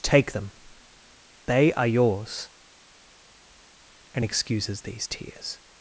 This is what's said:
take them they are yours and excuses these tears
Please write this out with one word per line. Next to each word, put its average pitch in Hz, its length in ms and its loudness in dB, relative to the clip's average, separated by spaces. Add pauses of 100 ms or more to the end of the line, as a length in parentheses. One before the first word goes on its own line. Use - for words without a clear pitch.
take - 320 4
them 101 200 -8 (960)
they 147 240 6
are 123 140 0
yours 113 640 0 (1600)
and 113 100 -2
excuses 104 600 -4
these - 260 -10
tears - 540 -12 (200)